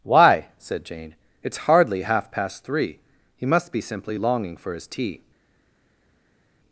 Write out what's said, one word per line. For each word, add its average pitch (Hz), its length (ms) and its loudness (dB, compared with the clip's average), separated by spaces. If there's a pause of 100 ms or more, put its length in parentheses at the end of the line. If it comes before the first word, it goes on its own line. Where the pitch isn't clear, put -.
Why," 120 440 6 (100)
said 85 260 -8
Jane," 80 320 -14 (280)
it's - 260 -6
hardly 143 320 4
half 107 300 -2
past 98 320 -6
three! 127 380 -6 (360)
He - 80 -8
must 165 260 0
be 113 100 -4
simply 107 360 -8
longing 107 400 -2
for 90 180 -10
his 82 140 -12
tea." 104 380 -8 (1500)